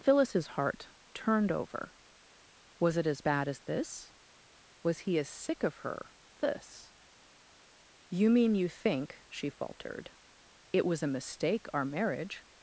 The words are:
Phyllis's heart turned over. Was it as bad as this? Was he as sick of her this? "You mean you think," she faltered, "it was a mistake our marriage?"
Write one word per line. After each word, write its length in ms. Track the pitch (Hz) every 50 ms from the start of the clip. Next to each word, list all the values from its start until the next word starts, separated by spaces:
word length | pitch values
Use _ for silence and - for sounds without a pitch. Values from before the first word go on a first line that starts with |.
Phyllis's 460 | - 269 277 285 269 - - 175 156
heart 400 | - - - 139 139 - - - - - - - - -
turned 380 | - - 220 220 214 208 190
over. 420 | 160 - - - - - - - - - - - - - - - - - - - - - - - - -
Was 180 | 175 170 156
it 80 | 170 160
as 160 | 156 147 -
bad 300 | - 151 147 143 143 143
as 120 | 139 -
this? 520 | - - 151 - 320 - - - - - - - - - - - - - - - - - - - -
Was 160 | 170 165 -
he 200 | - 196 175 156
as 80 | 143
sick 360 | - - - - - 320 - -
of 140 | 165 -
her 360 | - - - - - - - - - - - - -
this? 540 | - - - - - - - - - - - - - - - - - - - - - - - - - - - - - - - - - -
"You 220 | 180 175 208 220
mean 240 | 233 240 233 226 214
you 140 | 196 180 175
think," 540 | - - - 214 160 131 143 - - - - -
she 200 | - - - 143
faltered, 600 | - - - - - - - - - - - - - - - - - - - - - - - -
"it 140 | - 185 -
was 180 | 180 170 156 160
a 40 |
mistake 600 | 143 135 127 - - - - - 156 208 220 - - -
our 120 | 143 131
marriage?" 600 | 139 143 165 220 202 135 - 165 202 - - - - - -